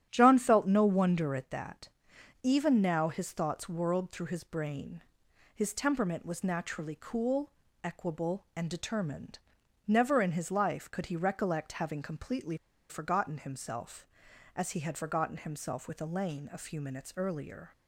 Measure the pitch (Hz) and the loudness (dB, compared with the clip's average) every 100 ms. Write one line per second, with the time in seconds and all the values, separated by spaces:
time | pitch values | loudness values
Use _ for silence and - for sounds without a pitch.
0 | _ - 247 262 254 214 190 202 208 185 | _ 8 10 10 8 6 8 6 6 6
1 | 185 175 151 135 - 135 - - - _ | 4 4 0 -4 -6 -8 -8 -14 -20 _
2 | _ - - _ 254 277 294 240 190 165 | _ -20 -20 _ 2 4 6 4 4 2
3 | 160 - 175 - 156 - - 170 170 180 | 0 -2 -6 -2 -2 -2 -6 -2 0 0
4 | 185 - 170 175 - 160 151 139 - 170 | -2 -8 -6 -6 -6 -6 -4 -6 -10 -14
5 | _ _ _ _ _ - 208 - 285 269 | _ _ _ _ _ -4 -4 0 0 2
6 | 185 165 165 170 190 170 - - 156 151 | 0 -2 -6 -4 -2 -2 -4 -8 -8 -10
7 | - 233 240 269 294 _ _ _ 170 - | -6 -2 2 0 -2 _ _ _ -10 -6
8 | 180 160 165 185 _ - 165 170 - 220 | -6 -2 -4 -4 _ -6 -6 -6 -4 -4
9 | 175 - - - _ _ _ _ - 220 | -4 -6 -12 -18 _ _ _ _ 4 4
10 | 247 277 185 165 160 190 196 139 - - | 6 4 4 0 0 0 0 -2 -8 -8
11 | 170 170 185 196 196 160 - - 160 151 | -6 0 0 0 -2 -2 -4 -6 -6 -4
12 | - 151 - 254 156 165 _ _ _ - | -8 -12 -6 -6 -4 -8 _ _ _ -10
13 | 151 185 196 151 143 135 - 117 - - | 0 0 0 -6 -8 -10 -8 -8 -10 -18
14 | - _ - - - - 180 185 151 147 | -20 _ -20 -20 -12 -6 -4 -4 -6 -6
15 | 156 165 160 156 160 151 - 131 - 160 | -4 -2 -2 -4 -10 -8 -8 -8 -8 -10
16 | 156 175 196 143 143 156 - 156 143 131 | -6 -4 -4 -6 -10 -14 -10 -8 -8 -8
17 | - - 190 156 135 - 165 _ | -10 -6 -4 -4 -8 -14 -18 _